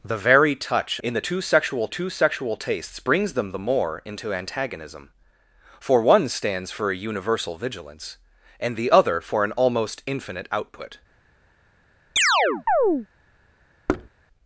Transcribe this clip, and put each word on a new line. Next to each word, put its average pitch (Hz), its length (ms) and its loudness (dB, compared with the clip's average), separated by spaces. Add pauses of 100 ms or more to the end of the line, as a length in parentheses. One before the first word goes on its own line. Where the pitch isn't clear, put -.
The 101 140 -4
very 135 380 6
touch - 480 -2
in 123 100 -4
the 113 80 0
two 180 220 -4
sexual 131 480 2
two 180 220 -6
sexual 131 480 -2
tastes - 420 -6
brings 170 360 0
them 104 180 -2
the 95 60 -6
more 98 460 -2
into 104 300 -8
antagonism; 87 760 -8 (680)
for 123 240 4
one 143 260 6
stands 95 440 -4
for 104 180 -2
a 95 60 -2
universal 104 600 -4
vigilance 80 640 -12 (400)
and 117 180 -4
the 117 140 -2
other 95 300 6
for 104 240 0
an 104 80 -2
almost 120 560 0
infinite 113 420 -8
output. - 480 -6 (3500)